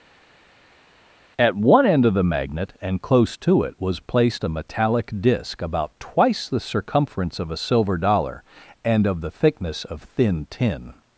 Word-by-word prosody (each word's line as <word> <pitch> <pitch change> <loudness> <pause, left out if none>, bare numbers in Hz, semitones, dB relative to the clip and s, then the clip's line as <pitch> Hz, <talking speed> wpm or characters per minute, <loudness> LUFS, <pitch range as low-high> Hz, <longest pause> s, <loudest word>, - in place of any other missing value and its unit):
At - - +4
one 140 - +6
end 145 - +5
of 115 - +4
the 95 -1 +2
magnet, 85 +2 -2
and 95 -2 -4
close 125 -4 +3
to 185 +1 +3
it, - - -7
was 95 -1 -3
placed 120 -2 0
a - - 0
metallic 110 +10 -2
disc 125 +4 0
about - - -4
twice - - +1
the - - -2
circumference 95 - -2
of 85 -3 -5
a 80 - -6
silver 105 -7 +1
dollar 100 -1 0 0.4
and 110 -3 +2
of 90 -5 -2
the 80 - -7
thickness 105 - -1
of - - -12
thin 90 - -1
tin. 65 - -4
100 Hz, 160 wpm, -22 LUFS, 85-120 Hz, 0.4 s, one